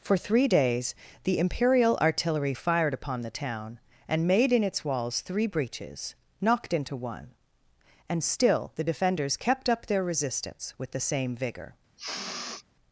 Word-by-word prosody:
For 200 - +3
three 230 +8 +3
days 125 - +3 0.3
the 185 -1 +2
imperial 235 +6 +4
artillery 155 -3 +1
fired 165 +1 +1
upon 130 -2 -5
the 115 - -6
town 115 -2 -7 0.3
and 160 +1 +1
made 230 +9 +5
in 235 -3 +5
its 195 - -1
walls 125 -5 -1
three 205 +5 -1
breaches 155 - -5 0.2
"knocked 230 -1 +2
into 145 -4 -1
one;" 120 -3 -9 0.8
and 165 -3 -1
still 250 - +3
the 160 - -3
defenders 165 -4 +1
kept 260 +1 0
up 235 -1 +1
their 195 -3 +1
resistance 150 -8 -2
with 130 0 -8
the 130 - -4
same 130 -3 0
vigor. 125 -2 -7
160 Hz, 150 wpm, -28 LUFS, 130-200 Hz, 0.8 s, made